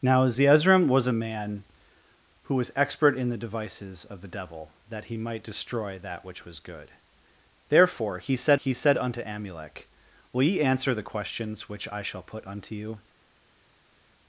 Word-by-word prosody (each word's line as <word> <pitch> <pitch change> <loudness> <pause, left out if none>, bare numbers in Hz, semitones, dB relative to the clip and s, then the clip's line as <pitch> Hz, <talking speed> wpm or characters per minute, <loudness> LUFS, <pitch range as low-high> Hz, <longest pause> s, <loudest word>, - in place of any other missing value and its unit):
Now 130 0 +5
Zeezrom 150 +9 +6
was 130 -1 +4
a 125 - +2
man 105 -3 -4 0.8
who 140 - -2
was 125 -2 -1
expert 145 +1 +4
in 125 -1 -2
the 120 - -3
devices 105 -5 -7
of 100 -3 -15
the 100 - -13
devil, 85 -4 -11 0.2
that 110 -2 -9
he 115 - -7
might 110 -1 -6
destroy 105 -2 -5
that 90 0 -10
which 90 -1 -13
was 85 -2 -13
good; 80 -2 -14 0.8
therefore, 135 - +5
he 130 +9 -2
said 140 +3 +4
he 135 -2 0
said 140 +3 +3
unto 120 -1 -3
Amulek: 95 -8 -11 0.4
Will 125 +2 +2
ye 170 +2 +3
answer 130 -1 +2
the 110 - -5
questions 110 +1 -6
which 105 -1 -8
I 105 0 -7
shall 95 - -6
put 110 +4 -13
unto 100 +2 -10
you? 105 +1 -9
110 Hz, 170 wpm, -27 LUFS, 100-130 Hz, 0.8 s, Zeezrom